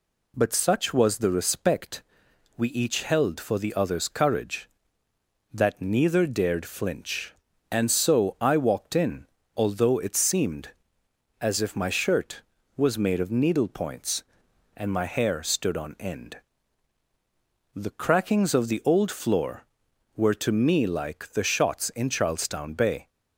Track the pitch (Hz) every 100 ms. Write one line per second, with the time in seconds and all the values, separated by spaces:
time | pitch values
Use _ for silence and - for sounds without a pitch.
0 | _ _ _ - 117 - - 202 - 139
1 | 107 101 98 90 - - 180 - - -
2 | _ _ _ _ _ - 120 120 120 -
3 | - 160 120 80 - 104 107 101 95 85
4 | - - 147 117 - - - _ _ _
5 | _ _ _ _ _ 107 104 - 95 110
6 | 165 175 170 110 90 85 82 - 98 76
7 | - - - _ _ _ _ 113 117 -
8 | - 139 98 - 123 156 123 98 _ 165
9 | 147 67 - _ _ - 107 101 117 127
10 | 101 - - 190 117 73 - _ _ _
11 | _ _ _ _ 110 98 107 - 92 -
12 | - 160 - - _ _ _ - 139 107
13 | 98 90 90 117 151 156 104 - 80 62
14 | - - _ _ _ _ _ - 104 95
15 | 87 - 113 80 - - 95 82 76 -
16 | 95 71 60 - _ _ _ _ _ _
17 | _ _ _ _ _ _ _ - 101 -
18 | - 170 - 208 190 135 117 110 143 175
19 | 208 - 120 95 67 60 _ _ _ _
20 | _ - 110 104 - 107 131 175 104 85
21 | 73 - - - 98 - 117 - - -
22 | 127 - 85 82 - 76 76 78 113 76
23 | - _ _